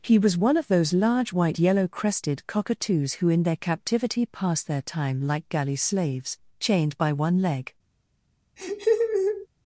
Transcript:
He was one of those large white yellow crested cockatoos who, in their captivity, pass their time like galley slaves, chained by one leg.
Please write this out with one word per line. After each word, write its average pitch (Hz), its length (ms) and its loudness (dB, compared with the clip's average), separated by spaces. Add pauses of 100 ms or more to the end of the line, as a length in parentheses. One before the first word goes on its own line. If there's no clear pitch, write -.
He 226 140 6
was 196 180 4
one 233 220 2
of 320 100 -2
those 170 260 2
large 233 380 2
white 170 300 0
yellow 185 300 2
crested - 580 -4
cockatoos 196 680 -2
who, 175 120 0
in 170 160 4
their 165 140 0
captivity, 233 680 -2
pass 175 380 -4
their 143 180 -4
time 135 460 -4
like 151 220 -2
galley 139 260 -2
slaves, 139 600 -4 (240)
chained 160 360 0
by 151 140 0
one 160 300 0
leg. 143 320 -4 (2000)